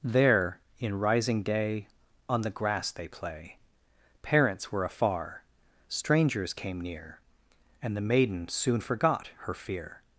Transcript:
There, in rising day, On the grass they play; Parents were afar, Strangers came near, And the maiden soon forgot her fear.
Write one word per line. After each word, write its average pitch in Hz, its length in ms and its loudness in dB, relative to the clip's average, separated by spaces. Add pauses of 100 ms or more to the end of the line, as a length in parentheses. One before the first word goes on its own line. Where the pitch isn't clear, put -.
There, 117 560 4 (200)
in 104 200 -4
rising 110 440 2
day, 107 440 -2 (400)
On 120 140 0
the 110 80 -2
grass 104 420 -2
they 85 160 -10
play; 80 500 -12 (680)
Parents 139 480 4
were 98 120 0
afar, 90 600 -2 (460)
Strangers 143 640 2
came 92 260 -8
near, 85 400 -10 (640)
And 107 160 -2
the 104 40 -2
maiden 107 460 2
soon 120 320 0
forgot 127 600 0
her - 140 -6
fear. 87 480 -8 (160)